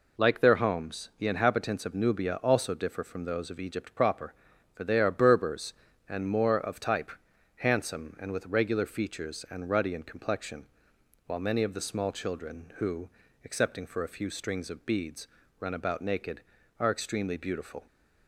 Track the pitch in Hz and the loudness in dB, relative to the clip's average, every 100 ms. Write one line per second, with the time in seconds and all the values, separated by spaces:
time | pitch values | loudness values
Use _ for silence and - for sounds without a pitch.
0 | _ - 110 - 127 110 113 87 80 - | _ 2 4 8 6 8 4 0 -4 -10
1 | - _ 107 90 117 101 104 101 - 95 | -14 _ -2 4 4 4 -2 -4 -4 0
2 | 117 101 90 90 123 127 - 85 90 - | 2 2 0 0 4 4 4 -2 -2 -4
3 | 85 90 87 85 85 87 92 90 - - | -8 -6 -4 -4 -4 -8 -6 -6 -10 2
4 | 117 - 76 _ _ _ _ - 90 113 | 2 2 -8 _ _ _ _ -8 0 4
5 | 101 92 - - 82 73 - - _ _ | 4 6 8 8 4 -4 -10 -14 _ _
6 | - 98 95 107 113 110 - 90 - 101 | -8 -4 0 2 4 4 0 -4 -2 -2
7 | - - _ _ _ _ 123 120 - 82 | -2 -16 _ _ _ _ 2 2 0 -8
8 | 80 - 95 95 92 107 110 110 95 - | -10 -10 -6 -6 0 2 2 0 0 -2
9 | 101 - 78 76 - 95 90 104 95 85 | -4 -4 -8 -8 -10 -8 0 2 2 -4
10 | 80 - - 101 - 73 71 _ _ _ | -10 -8 -4 -4 -6 -14 -16 _ _ _
11 | _ _ - 87 98 113 107 95 - 107 | _ _ -8 -4 0 2 0 -2 -6 -2
12 | 98 - 101 85 80 82 85 - 104 85 | -2 -2 -6 -6 -8 -12 -14 -2 -2 -2
13 | 87 _ _ _ - - 117 - 87 92 | -8 _ _ _ -14 -2 -2 -2 -8 -6
14 | 85 - 98 - - 95 85 80 - 107 | -6 -6 -6 -6 -6 -6 -6 -10 -2 -2
15 | 80 80 - _ _ _ 95 90 92 85 | -2 -10 -18 _ _ _ -8 -4 -4 -2
16 | 101 98 - - _ _ _ _ 117 104 | -2 -4 -4 -10 _ _ _ _ 0 0
17 | - 107 98 87 92 85 - 73 - _ | -2 -2 -2 -2 -2 -4 -6 -14 -14 _
18 | _ _ | _ _